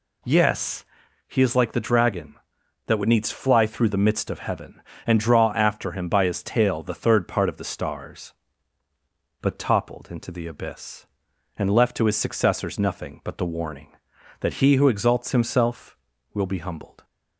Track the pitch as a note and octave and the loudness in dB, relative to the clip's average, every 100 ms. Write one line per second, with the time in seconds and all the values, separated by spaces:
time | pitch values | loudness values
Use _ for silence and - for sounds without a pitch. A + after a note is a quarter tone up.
0 | _ _ A#2+ D#3+ C#3+ A2 - - _ _ | _ _ 0 2 2 0 -8 -10 _ _
1 | _ _ _ - B2+ B2+ A#2+ B2 - A#2+ | _ _ _ 2 2 2 0 -2 0 2
2 | A#2+ G2+ D2+ - _ _ _ _ - G#2+ | 2 -2 -12 -20 _ _ _ _ -2 0
3 | G#2+ A#2 - - C3+ A#2+ A2 - A2+ G2 | 4 2 0 -6 2 4 2 0 0 4
4 | G#2+ G#2+ - F2 - F2 D2+ - - - | 2 0 -6 -8 -6 -8 -10 -18 -20 -8
5 | - A2 G#2+ A#2 A2+ G#2 G#2+ G2+ F#2+ F2+ | 0 2 4 4 4 2 0 0 -6 -6
6 | F2 G2+ F#2+ E2+ - - G#2 D#2+ D#2+ E2+ | 0 2 2 -2 -4 0 0 0 -6 -2
7 | A#2 A2 - - F#2+ E2 - - E2 D2 | 2 2 2 0 0 -2 -12 -6 -6 -6
8 | - D2+ - _ _ _ _ _ _ _ | -12 -18 -20 _ _ _ _ _ _ _
9 | _ _ _ _ G2+ - - A2 - - | _ _ _ _ -4 -4 0 0 0 -16
10 | - F2 - E2+ E2 D2+ D#2+ C#2 - - | -12 -10 -10 -8 -10 -8 -10 -10 -16 -18
11 | _ _ _ _ _ - G2+ G#2 A#2+ - | _ _ _ _ _ -4 0 2 2 2
12 | A2 - - - G#2+ F#2+ F2+ - G2+ - | 0 0 -4 0 0 0 -6 -2 -2 -2
13 | C#2+ D2 - - F2 E2 D#2+ C#2+ D2+ _ | -12 -10 -12 -6 -4 -4 -6 -8 -16 _
14 | _ _ - - F2 - C3+ C3+ C#3 G#2 | _ _ -20 -4 -4 2 4 6 4 2
15 | A#2+ B2 - B2 A2+ C3 A#2+ - - _ | 0 0 0 0 2 2 0 -2 -18 _
16 | _ _ _ G2+ F#2 F#2 F2 D#2+ - - | _ _ _ -4 -2 -4 -6 -8 -12 -20
17 | _ _ _ | _ _ _